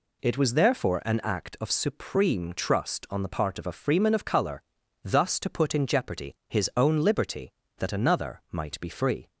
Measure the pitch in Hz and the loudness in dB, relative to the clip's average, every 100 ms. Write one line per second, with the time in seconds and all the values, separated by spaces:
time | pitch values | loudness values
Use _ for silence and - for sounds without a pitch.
0 | _ _ 117 120 131 127 214 254 98 90 | _ _ -2 2 2 4 4 4 0 0
1 | - 110 107 92 - - 110 - 147 - | 0 0 0 -4 -6 -10 -6 -2 -4 -6
2 | - 190 202 101 85 - - 113 - - | -2 0 2 0 -2 -6 0 0 0 -12
3 | - 98 95 - 101 - 90 - - 165 | -6 -4 -4 -2 -2 -2 -8 -6 0 2
4 | 214 220 - - 85 71 _ _ _ _ | 2 0 0 0 0 -8 _ _ _ _
5 | 101 131 180 - 180 - 151 151 135 135 | 0 2 2 -4 -6 0 0 2 2 0
6 | - - 69 - _ 110 95 - 143 156 | -2 -8 -8 -12 _ 0 0 2 4 4
7 | 165 202 104 - 65 _ _ _ 92 101 | 2 2 -2 -4 -12 _ _ _ -4 0
8 | 131 175 71 - _ 87 76 - 85 - | 2 2 -2 -10 _ -6 -6 -8 -10 -2
9 | 131 101 - _ | -2 -2 -8 _